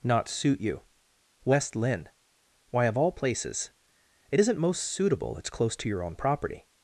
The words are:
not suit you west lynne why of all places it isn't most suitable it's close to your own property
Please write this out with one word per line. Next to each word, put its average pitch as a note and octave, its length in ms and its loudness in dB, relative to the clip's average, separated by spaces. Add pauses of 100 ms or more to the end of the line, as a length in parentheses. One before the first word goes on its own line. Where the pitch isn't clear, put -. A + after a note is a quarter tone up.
not A#2+ 240 2
suit - 320 0
you G2+ 220 -4 (640)
west C#3 300 2
lynne A2+ 340 0 (640)
why A#2+ 140 4
of A2 120 2
all D#3+ 140 4
places - 600 -2 (600)
it D3+ 100 6
isn't G#3 180 4
most E3+ 260 0
suitable D#3 540 -2
it's - 120 -10
close A2+ 280 0
to A2+ 120 -4
your F2+ 140 -2
own E2+ 120 -6
property C3 500 -2 (180)